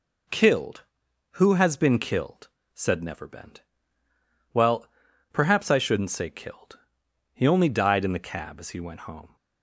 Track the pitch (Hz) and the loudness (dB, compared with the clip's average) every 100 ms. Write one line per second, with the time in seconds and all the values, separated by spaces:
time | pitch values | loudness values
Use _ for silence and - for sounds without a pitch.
0 | _ _ _ - 214 95 69 - _ _ | _ _ _ 2 4 4 -4 -14 _ _
1 | _ _ _ - 196 185 185 143 147 120 | _ _ _ 2 4 4 2 2 2 2
2 | - 92 71 _ - _ _ - - 87 | 0 -4 -4 _ -20 _ _ -6 -2 -2
3 | 82 76 - - - - _ _ _ _ | -4 -10 -16 -18 -20 -20 _ _ _ _
4 | _ _ _ _ _ 120 117 117 - _ | _ _ _ _ _ 2 2 2 -6 _
5 | _ _ _ - 147 202 - 139 - 104 | _ _ _ -2 0 0 2 0 2 -2
6 | 98 - 85 - - - _ - _ _ | -2 -6 -8 -10 -16 -18 _ -20 _ _
7 | _ _ _ _ 131 185 170 110 101 101 | _ _ _ _ 2 4 2 2 2 2
8 | 95 90 - 85 78 73 85 87 87 80 | 0 -4 -6 -12 -12 -14 -12 -10 -12 -12
9 | - 78 76 _ _ _ | -14 -16 -18 _ _ _